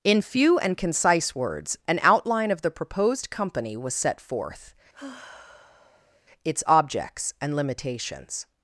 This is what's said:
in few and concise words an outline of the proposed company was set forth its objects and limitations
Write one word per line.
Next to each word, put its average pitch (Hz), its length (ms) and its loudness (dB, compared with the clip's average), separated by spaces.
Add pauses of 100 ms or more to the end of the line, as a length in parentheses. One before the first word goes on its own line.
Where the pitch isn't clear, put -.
in 208 200 4
few 311 340 4
and 185 200 0
concise 170 580 2
words 117 500 -4
an 170 160 0
outline 220 500 4
of 170 100 -2
the 160 100 0
proposed 208 580 -2
company 113 460 -4
was 123 180 -6
set - 280 -2
forth - 520 -8 (1700)
its 160 200 -2
objects - 760 2
and 147 160 -2
limitations 123 880 -6 (160)